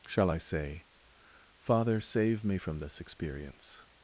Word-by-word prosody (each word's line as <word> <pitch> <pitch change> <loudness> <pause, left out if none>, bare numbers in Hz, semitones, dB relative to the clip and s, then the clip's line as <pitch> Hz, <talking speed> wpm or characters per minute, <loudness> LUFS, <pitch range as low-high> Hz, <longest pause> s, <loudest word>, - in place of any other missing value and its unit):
Shall 95 -4 +4
I 80 -1 +1
say, 75 -1 -3 0.7
'Father, 115 -1 +3
save 110 0 +2
me 100 -2 +1
from 80 -4 -4
this 75 0 -4
experience'? 70 -4 -8
85 Hz, 135 wpm, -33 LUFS, 75-110 Hz, 0.7 s, Shall